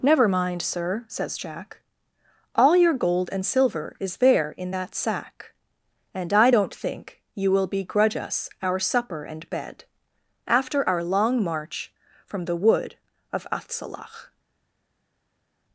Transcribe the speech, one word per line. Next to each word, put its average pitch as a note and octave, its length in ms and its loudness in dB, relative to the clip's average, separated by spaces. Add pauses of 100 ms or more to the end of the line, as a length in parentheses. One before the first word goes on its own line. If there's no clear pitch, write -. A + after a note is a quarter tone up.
"Never C#4 240 4
mind, F3+ 360 -2
sir," F#3 440 -4
says - 300 -6
Jack, E3 420 -12 (760)
"all C#4+ 200 6
your F4 180 6
gold F3+ 380 0
and F#3+ 140 -4
silver A3+ 540 0
is F#3 180 -6
there D#3 360 4
in F#3 180 -8
that F#3 260 -8
sack, - 580 -6 (600)
and F3+ 180 -4
I A3+ 200 6
don't G#3 260 2
think - 460 -8 (120)
you G3 160 0
will F#3+ 180 2
begrudge G3+ 500 0
us - 320 -6 (120)
our F#3 180 -2
supper F#3+ 440 -2
and D#3 260 -10
bed C3 360 -8 (640)
after C4 400 0
our F3 160 0
long G#3+ 380 0
march D#3+ 520 -4 (320)
from F3+ 180 -6
the E3+ 140 -2
wood F3+ 400 2 (340)
of - 220 -6
Athsalach." - 800 -10 (1400)